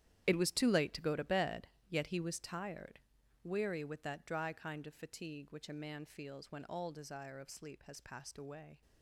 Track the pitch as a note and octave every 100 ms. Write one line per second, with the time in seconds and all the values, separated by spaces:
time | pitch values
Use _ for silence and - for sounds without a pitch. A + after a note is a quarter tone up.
0 | _ _ - E3+ F3 - B3+ F3+ C#3+ -
1 | D#3+ D3 D3 F#3+ D#3+ - - _ _ E3
2 | D3 F3+ E3 E3 - F3 G3+ E3 - -
3 | _ _ _ _ E3+ G3 G#3+ E3+ D3 D3+
4 | D3+ D3 - D#3+ D#3+ D#3 D#3+ D3+ D3+ -
5 | D#3+ - E3 D3 C#3+ D3+ - D3 D3+ D3+
6 | D3+ - C#3+ C#3 - D3 - F3 F3 D3+
7 | C#3+ C#3 C#3 C3+ C3+ - D#3 - - C#3+
8 | - B2+ C#3 - C#3+ D3 D3+ D3+ _ -